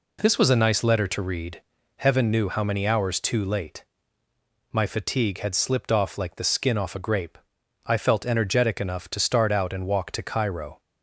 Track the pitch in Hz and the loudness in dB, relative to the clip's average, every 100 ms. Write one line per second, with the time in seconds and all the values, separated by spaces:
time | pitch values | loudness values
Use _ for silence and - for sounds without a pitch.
0 | _ - 220 - 160 120 113 107 117 113 | _ 0 0 4 4 6 4 4 2 2
1 | 98 - 92 87 85 - _ _ _ _ | 2 -2 -4 -4 -6 -10 _ _ _ _
2 | 139 131 113 113 98 - 104 101 101 113 | 2 4 2 2 0 0 -2 0 0 0
3 | 95 90 - 113 98 104 80 - _ _ | 0 -2 -2 0 0 -2 -4 -14 _ _
4 | _ _ _ _ _ _ _ 107 104 110 | _ _ _ _ _ _ _ -2 -2 -2
5 | - 131 110 92 104 - - 131 - 110 | -4 -2 -2 -2 -4 -4 -2 -2 2 0
6 | 98 - 90 - - - 135 113 95 95 | 0 -4 -8 -4 -4 0 0 0 -2 -6
7 | 90 104 85 - _ _ _ _ - 117 | -2 -2 -2 -14 _ _ _ _ -2 0
8 | - 110 120 117 104 127 113 - 95 90 | 2 2 2 0 2 2 2 0 -4 -4
9 | - - - 120 110 104 92 95 92 101 | -8 -4 0 2 2 2 0 -4 -2 -2
10 | 87 - - 113 107 85 76 - _ _ | -2 -8 -4 -2 -2 -4 -10 -14 _ _